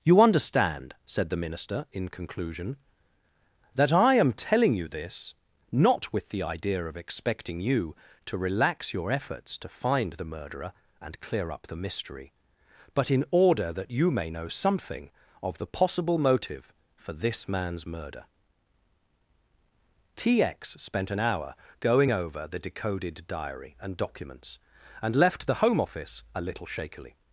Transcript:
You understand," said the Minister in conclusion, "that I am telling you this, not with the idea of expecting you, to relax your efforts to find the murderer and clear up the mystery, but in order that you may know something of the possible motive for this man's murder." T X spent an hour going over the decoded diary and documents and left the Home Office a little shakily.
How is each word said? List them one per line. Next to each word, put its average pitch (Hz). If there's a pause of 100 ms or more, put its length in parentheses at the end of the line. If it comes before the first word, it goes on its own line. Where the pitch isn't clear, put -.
You 180
understand," 113 (100)
said 90
the 87
Minister 85
in 92
conclusion, 90 (960)
"that 139
I 233
am 160
telling 220
you 90
this, - (360)
not 170
with -
the 98
idea 87
of 80
expecting 85
you, 95 (300)
to -
relax 98
your 92
efforts -
to -
find 123
the 80
murderer 76 (260)
and -
clear 92
up -
the 82
mystery, 73 (600)
but 135
in 135
order 175
that 95
you 139
may 87
know 82
something 82 (320)
of 92
the 101
possible 175
motive 131 (220)
for -
this 104
man's 87
murder." 80 (1900)
T 233
X -
spent 95
an 101
hour 92 (260)
going 127
over 80
the 90
decoded 90
diary 69
and 95
documents - (420)
and 113
left 170
the -
Home 220
Office - (100)
a 98
little 90
shakily. 76 (160)